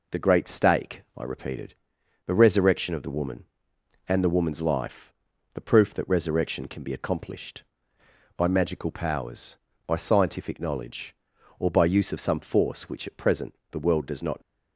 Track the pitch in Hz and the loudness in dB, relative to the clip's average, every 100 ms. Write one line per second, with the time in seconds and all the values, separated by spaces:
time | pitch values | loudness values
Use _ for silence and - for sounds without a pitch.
0 | _ 85 98 90 - - 98 82 - - | _ -2 4 4 2 2 4 2 -2 -18
1 | _ - 62 65 67 64 50 _ _ _ | _ -14 -10 -8 -8 -8 -10 _ _ _
2 | _ _ - 92 113 98 95 92 - 80 | _ _ -4 6 6 8 4 2 -2 -6
3 | 73 71 69 60 - _ _ _ _ _ | -6 -6 -6 -8 -16 _ _ _ _ _
4 | - 95 90 87 82 76 80 69 57 - | -4 0 2 2 0 -2 -2 -2 -4 -12
5 | - _ _ _ _ - - 113 104 - | -20 _ _ _ _ -16 4 4 4 -2
6 | - 90 80 78 80 - 67 - 67 65 | -2 -2 0 -2 -2 -6 -10 -10 -10 -8
7 | - 90 - - - - _ _ _ _ | -4 -4 -6 -12 -14 -16 _ _ _ _
8 | _ _ _ - 87 92 85 - 85 - | _ _ _ -2 0 2 0 -4 -8 -4
9 | 82 73 60 60 - - _ _ - 82 | -4 -4 -6 -10 -12 -12 _ _ -4 0
10 | - 104 90 - - - 80 69 58 - | 4 4 4 -2 -6 -6 -4 -4 -8 -14
11 | - _ _ _ _ _ 90 90 85 98 | -16 _ _ _ _ _ 2 4 6 4
12 | 98 80 - 80 - 107 76 - - - | 2 -2 -2 -2 0 0 2 -4 -8 -8
13 | - - 110 80 58 _ _ 80 82 80 | -10 -2 0 0 -4 _ _ -2 2 0
14 | 69 71 85 - _ _ _ | 0 -6 -6 -8 _ _ _